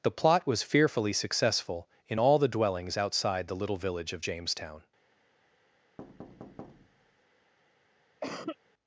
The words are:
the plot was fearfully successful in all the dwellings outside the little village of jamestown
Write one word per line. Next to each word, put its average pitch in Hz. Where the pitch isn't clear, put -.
the 113
plot 165
was 123
fearfully 127
successful -
in 107
all 139
the 143
dwellings 98
outside 98
the 95
little 101
village 90
of 85
jamestown 82